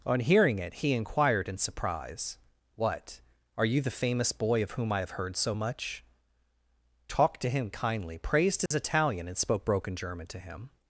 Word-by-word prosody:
On 125 +1 +2
hearing 165 - +6
it 85 -1 -7
he 145 -3 +1
inquired 120 -2 +2
in 95 0 -7
surprise, - - -4 0.4
"What! - - -3 0.4
are - - +3
you 130 +7 +2
the 130 -5 -4
famous 120 -1 +1
boy 110 0 +1
of 105 - -5
whom 115 -3 -1
I 100 - +1
have 90 -3 -7
heard 95 -1 -5
so 105 +3 +1
much?" 110 - -5 1.0
talked - - +3
to 125 - -1
him 130 -5 -2
kindly, 100 -8 -4
praised 170 - +2
his 175 -5 0
Italian, 150 - +1
and 90 +1 -9
spoke 100 -3 +1
broken 100 -3 -1
German 90 -2 -8
to 95 - -11
him. 95 +9 -14
110 Hz, 180 wpm, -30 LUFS, 95-130 Hz, 1.0 s, hearing